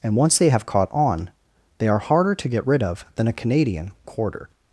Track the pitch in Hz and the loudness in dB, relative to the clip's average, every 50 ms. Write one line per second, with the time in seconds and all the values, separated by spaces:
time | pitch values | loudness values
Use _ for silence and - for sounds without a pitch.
0 | - 113 104 117 147 165 - - 175 156 131 110 - - - 101 95 - - 147 | -2 0 2 2 4 2 4 4 4 4 4 2 0 0 2 2 2 2 0 -2
1 | 151 131 90 80 90 92 _ _ _ _ _ _ _ _ _ _ 110 107 104 107 | 0 0 0 -2 -6 -10 _ _ _ _ _ _ _ _ _ _ 0 0 0 0
2 | - - 151 170 180 196 202 - - 131 120 110 - 127 143 139 113 90 87 - | 2 2 2 2 2 0 -2 -4 -4 -4 -4 -2 0 0 0 0 0 -2 -4 -6
3 | - _ _ - 110 117 117 - - 117 123 156 156 120 92 78 80 98 - _ | -12 _ _ -2 -2 -2 -2 -2 -2 0 2 2 2 0 -2 -4 -8 -10 -14 _
4 | _ - - - 113 98 - - - _ _ _ _ _ | _ -12 -6 -6 -6 -4 -6 -8 -16 _ _ _ _ _